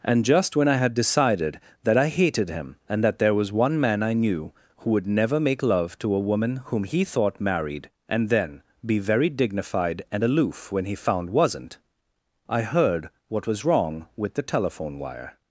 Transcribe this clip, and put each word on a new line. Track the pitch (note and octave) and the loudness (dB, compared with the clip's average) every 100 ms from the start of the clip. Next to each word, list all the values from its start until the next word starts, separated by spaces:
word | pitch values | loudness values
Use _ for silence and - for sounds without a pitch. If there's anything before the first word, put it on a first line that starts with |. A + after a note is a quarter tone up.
And | - A#2+ | 2 2
just | A2+ E3 F#3 | 6 4 4
when | D3+ C#3+ | 2 4
I | C3+ | 4
had | B2+ | 2
decided | A#2 A2+ - C3 G2 D#2 - - _ | 2 2 4 4 2 -2 -4 -20 _
that | A2+ A#2 | 2 4
I | D3+ | 2
hated | D3+ F3 - F2+ | 2 2 2 -2
him, | E2+ C2+ - _ | -4 -8 -14 _
and | G#2+ | 2
that | A2 - | 2 4
there | G#2+ | 2
was | G#2 G2+ | 2 0
one | G#2 B2+ D#3 | 0 2 2
man | B2+ G#2 | 0 0
I | A2 | 0
knew | A2+ A2+ E2+ D#2 _ _ _ | 0 2 0 -4 _ _ _
who | A#2 | 0
would | G#2+ F#2+ | 0 2
never | G#2 A2+ D3+ | 0 2 0
make | D3 C3+ | 0 0
love | B2 F#2 E2+ - | 0 0 0 -4
to | G#2+ | -2
a | G2 | 0
woman | G2+ G#2 A2+ B2+ | 0 0 -2 -4
whom | - A2+ | -4 -4
he | G2 D#3+ | -2 -2
thought | F#3+ C3 G2+ - | -2 0 -2 0
married | G2 F2+ D2+ D2 - _ - | -2 -2 -4 -8 -12 _ -4
and | A2+ G#2+ | -2 2
then | A2+ G#2 C#2+ _ _ | 0 0 -10 _ _
be | A2+ G#2+ | -2 -2
very | G2 A2 E3 | 0 0 0
dignified | C3+ A#2+ G2 - G2+ F2 E2+ - | 0 -2 -2 -4 -2 -2 -4 -6
and | G#2 | -2
aloof | A#2 D3+ A2+ - - | 0 0 -2 -4 -6
when | G2 | -4
he | F#2+ | -4
found | G2 - F#2 F2 | -4 -2 -2 -2
wasn't, | A2+ D#3 D#2 B1 - _ _ _ _ _ _ - | 0 0 -2 -12 -18 _ _ _ _ _ _ -6
I | A#2 | -4
heard | A2 D#3+ C3+ E2+ D2 _ _ | 0 2 2 2 -4 _ _
what | G#2+ | -6
was | A2+ G#2 | -2 -2
wrong | D3 D3+ E2 D#2+ E2 - | 2 2 0 -6 -12 -6
with | G#2 | -4
the | - | -4
telephone | C#3 C#3+ F#2 - D#2 C#2+ | -2 -2 -2 -4 -10 -8
wire. | C#2 A#1+ B1+ _ _ | -10 -10 -16 _ _